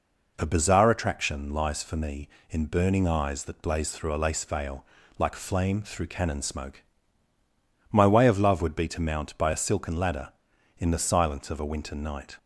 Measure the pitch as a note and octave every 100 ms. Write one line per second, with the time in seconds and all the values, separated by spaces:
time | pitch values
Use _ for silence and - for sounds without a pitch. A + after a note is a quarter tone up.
0 | _ _ _ - D#2+ F2 D2+ F#2+ A2+ A2+
1 | - E2 - C#2+ C#2+ D2 D#2 D2+ - D#2+
2 | D2+ C#2+ C#2+ - _ D#2+ D2+ F2 F#2 F#2+
3 | F2+ D#2+ C#2+ C#2 - - F2 D#2 D2+ -
4 | D#2+ D2+ D#2 D#2 - D2+ C#2+ C#2 _ _
5 | _ - D#2 - - F#2+ F#2 G2+ G#2 -
6 | E2+ - F2 C#2+ - - C2+ - _ _
7 | _ _ _ _ _ _ _ _ _ G#2+
8 | G2+ G#2+ B2+ G2 G2+ F2+ E2+ D#2 E2 -
9 | D#2+ D2+ C#2+ - D#2 D#2 - G2+ - D#2+
10 | F#2 D2 C2 _ _ _ _ _ E2+ E2
11 | - F2+ E2 C#2 - D2+ D2+ D2+ D2+ D2
12 | D2+ C#2+ - -